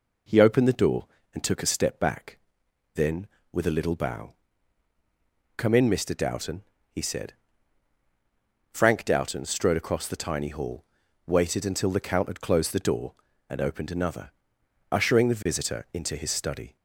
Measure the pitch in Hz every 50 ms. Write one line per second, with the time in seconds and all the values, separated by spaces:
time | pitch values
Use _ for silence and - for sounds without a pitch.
0 | _ _ _ _ _ - - 107 107 113 - 135 123 127 127 - 101 76 64 62
1 | - _ _ _ _ _ _ 82 - - 92 - 85 - - - - - - _
2 | 90 73 - - _ - - _ _ _ _ _ _ _ _ _ _ _ _ -
3 | 76 76 80 85 104 - _ _ _ _ - 87 82 90 78 80 80 82 85 -
4 | 76 64 58 53 55 - _ _ _ _ _ _ _ _ _ _ _ _ _ _
5 | _ _ _ _ _ _ _ _ _ _ _ - - 110 110 123 131 117 95 -
6 | - - 82 - 73 64 60 62 - - 76 95 _ _ _ _ _ _ _ 87
7 | 80 - - 65 50 - _ _ _ _ _ _ _ _ _ _ _ _ _ _
8 | _ _ _ _ _ _ _ _ _ _ _ _ _ _ _ - 113 113 113 101
9 | - - 82 69 67 - - 69 67 - - - - 95 82 80 - - 90 80
10 | - - 92 - - 92 80 73 73 73 73 76 69 62 62 - _ _ _ _
11 | _ _ _ _ _ - 87 87 87 87 - 104 95 101 95 - - 95 92 98
12 | - - 95 90 98 - 90 - - - 92 82 80 - - 95 - 101 73 57
13 | 60 62 _ _ _ _ _ _ _ _ 67 65 67 69 - - 80 76 90 87
14 | 90 85 73 57 50 - _ _ _ _ _ _ _ _ _ _ _ _ - 104
15 | - - 127 117 120 120 120 107 107 85 73 - - - - 57 - _ - 87
16 | - - 78 73 78 78 - - - 80 71 - 57 - _ _